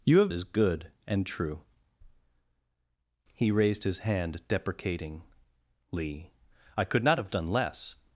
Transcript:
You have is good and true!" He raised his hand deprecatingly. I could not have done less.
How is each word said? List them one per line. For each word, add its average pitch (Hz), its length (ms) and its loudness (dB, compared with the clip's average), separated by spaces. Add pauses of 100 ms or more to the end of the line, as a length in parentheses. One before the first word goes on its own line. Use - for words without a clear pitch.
You 160 160 6
have 196 140 4
is 87 120 -4
good 92 480 0 (160)
and 98 180 0
true!" 78 360 -6 (1700)
He 113 160 2
raised 104 340 4
his 95 160 -2
hand 87 480 -2
deprecatingly. 85 760 -4 (1500)
I 101 80 0
could 113 200 0
not 151 140 2
have 107 120 -8
done 82 180 -2
less. 101 480 -4 (200)